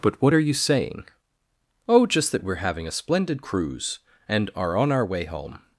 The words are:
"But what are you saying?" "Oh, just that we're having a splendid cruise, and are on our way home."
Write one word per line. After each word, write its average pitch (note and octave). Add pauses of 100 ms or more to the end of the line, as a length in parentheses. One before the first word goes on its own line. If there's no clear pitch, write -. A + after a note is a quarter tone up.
"But -
what C#3
are D#3+
you D3
saying?" - (840)
"Oh, A#3+
just -
that F2+
we're F#2+
having E2
a D#2+
splendid -
cruise, D2 (280)
and G#2
are F2+
on C#3
our C3
way F2+
home." D2 (180)